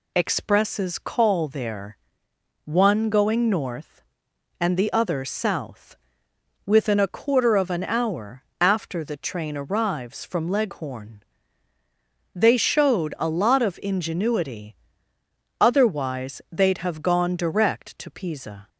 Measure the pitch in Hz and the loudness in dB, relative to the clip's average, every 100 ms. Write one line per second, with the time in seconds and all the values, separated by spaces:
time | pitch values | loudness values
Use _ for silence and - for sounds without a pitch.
0 | _ 175 - - - 202 214 - 185 - | _ -4 -2 -6 0 0 0 -4 -6 -6
1 | - - 220 180 151 139 120 104 101 - | -6 2 2 2 -2 -4 -6 -6 -10 -14
2 | _ _ _ _ _ _ - 160 196 208 | _ _ _ _ _ _ -2 4 4 4
3 | 220 208 208 233 233 185 131 120 - _ | 2 2 2 2 2 0 -2 -6 -10 _
4 | _ _ _ _ _ _ 175 180 208 214 | _ _ _ _ _ _ 0 2 2 0
5 | 226 143 131 - 220 170 107 - - - | 0 -2 -4 -4 -2 -2 -6 -14 -20 -20
6 | _ _ _ _ _ _ - 214 214 202 | _ _ _ _ _ _ 4 4 4 2
7 | 196 - - 269 233 208 180 175 180 233 | 0 -2 0 2 4 2 2 -2 -2 -2
8 | 240 147 104 127 _ _ 180 214 - 175 | -2 -4 -8 -14 _ _ 2 2 -2 -6
9 | 151 147 - 180 156 147 143 208 220 151 | -6 -8 -6 -6 -4 -6 -4 -2 -2 -4
10 | 120 - - 175 165 196 214 - 147 120 | -6 -12 -6 -4 0 -2 -2 -6 -8 -8
11 | 107 104 _ _ _ _ _ _ _ _ | -12 -16 _ _ _ _ _ _ _ _
12 | _ _ _ 180 226 247 - - 294 214 | _ _ _ 2 4 4 2 2 4 2
13 | 151 - 160 165 208 269 226 - 202 190 | -2 -2 -2 0 2 2 0 -2 -4 -2
14 | 156 165 220 226 143 107 107 _ _ _ | -2 -2 0 -2 -2 -8 -12 _ _ _
15 | _ _ _ _ _ _ 226 262 240 147 | _ _ _ _ _ _ 4 6 4 2
16 | 131 131 131 - - 160 190 185 180 156 | -4 -4 -8 -10 -10 2 2 2 -4 -2
17 | 151 180 175 180 170 185 208 110 - - | 0 2 2 0 -2 2 0 0 -10 -16
18 | - - 180 147 110 101 101 | -16 -8 -8 -6 -10 -12 -16